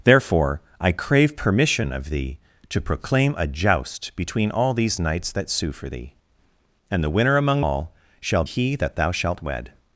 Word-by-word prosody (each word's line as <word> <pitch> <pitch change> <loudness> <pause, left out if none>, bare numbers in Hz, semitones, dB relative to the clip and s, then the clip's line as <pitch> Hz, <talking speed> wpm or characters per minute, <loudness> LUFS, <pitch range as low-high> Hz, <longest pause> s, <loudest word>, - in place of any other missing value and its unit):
Therefore 85 - +5 0.2
I 90 0 +3
crave 145 +10 +3
permission 135 - +2
of 65 +3 -7
thee 70 -1 -5 0.3
to - - -2
proclaim 135 +2 +1
a - - -1
joust 80 +1 -1
between 105 +4 -2
all 125 +4 +1
these 115 -5 0
knights 85 +1 -2
that - - -5
sue - - 0
for - - -11
thee, 65 +2 -12 0.8
and 85 - 0
the 75 - -1
winner 120 - +4
among 145 0 +2
all 70 - -2 0.3
shall - - +1
he 130 +3 -1
that 135 - -3
thou 85 0 +1
shalt 85 -1 -2
wed.' 65 -5 -7
90 Hz, 175 wpm, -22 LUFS, -, 0.8 s, Therefore